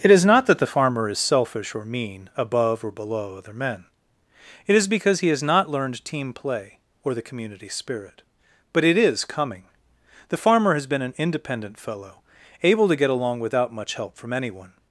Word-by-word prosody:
It 200 - +6
is 190 -2 +10
not 245 +6 +7
that - - +6
the - - +1
farmer 125 -6 +1
is 100 - -4
selfish 115 -5 0
or 110 -1 -8
mean 105 -5 -8
above 115 -3 0
or 110 - -5
below 105 -2 -7
other 100 +2 -18
men. 120 -6 -5 0.8
It 200 - +5
is 215 -2 +5
because 200 -3 +2
he 180 - +1
has 150 -3 +1
not 170 +4 +4
learned 135 -4 -4
team 140 -5 -7
play 115 -8 -7 0.2
or 140 - -2
the 115 - -6
community 110 -6 -13
spirit. - - -9 0.5
But 165 - +3
it 165 +4 +6
is 230 - +4
coming. 125 -11 -5 0.7
The - - -2
farmer 220 -3 +5
has 145 -3 -3
been 140 -1 -1
an 125 0 -6
independent 125 -10 -4
fellow, 100 -3 -12 0.4
able 210 +4 +6
to 165 - +3
get 140 -2 +2
along 125 -2 -2
without 120 +1 -1
much 105 -2 -7
help - - -9
from 120 +1 -10
anyone. 95 -8 -6
125 Hz, 195 wpm, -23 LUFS, 110-155 Hz, 0.8 s, is